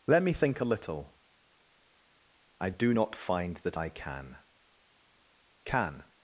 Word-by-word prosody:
Let 165 +6 +8
me 180 -2 +4
think 150 -2 +2
a 125 - +1
little 80 -11 -2 1.5
I 95 +1 -1
do 120 +6 +3
not 110 -2 +3
find 90 -3 -1
that 80 - -3
I 80 0 -2
can 65 -3 -10 1.3
can. - - -1
95 Hz, 125 wpm, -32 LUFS, 80-125 Hz, 1.5 s, Let